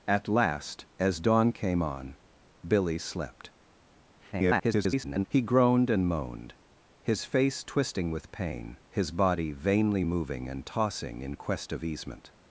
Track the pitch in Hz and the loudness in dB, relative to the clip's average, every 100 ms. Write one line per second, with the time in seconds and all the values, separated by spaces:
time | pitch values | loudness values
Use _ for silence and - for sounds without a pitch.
0 | - 101 - 110 101 73 - - - - | 0 0 2 2 2 0 -8 -14 -18 0
1 | 95 80 110 113 117 113 98 87 80 69 | 0 2 4 4 4 0 0 0 0 -4
2 | 65 67 _ _ _ _ 85 104 90 82 | -10 -14 _ _ _ _ 0 2 2 -2
3 | - 90 69 - - _ _ _ _ _ | -4 -6 -6 -10 -20 _ _ _ _ _
4 | _ _ - 98 92 95 117 107 95 135 | _ _ -8 0 2 4 2 2 2 -2
5 | - 71 98 139 113 127 123 123 120 104 | -2 -4 0 0 2 4 6 4 2 2
6 | 90 82 64 58 58 - _ _ _ _ | 2 0 -2 -8 -12 -18 _ _ _ _
7 | - 107 - 131 135 - - 143 131 - | -4 -4 0 0 0 -2 -4 -2 -2 -2
8 | 85 80 - - 87 62 57 - _ - | -2 -4 -8 -6 -6 -6 -10 -14 _ -2
9 | 80 82 95 85 80 69 85 104 107 101 | -2 2 2 2 -2 -2 2 4 4 2
10 | 85 87 71 65 64 67 - 117 107 - | 2 0 -2 -6 -6 -8 -6 -2 -2 -4
11 | 65 58 67 71 - 95 - 71 82 78 | -8 -8 -8 -6 -4 -6 -4 -6 -4 -6
12 | 65 57 - _ _ | -8 -12 -16 _ _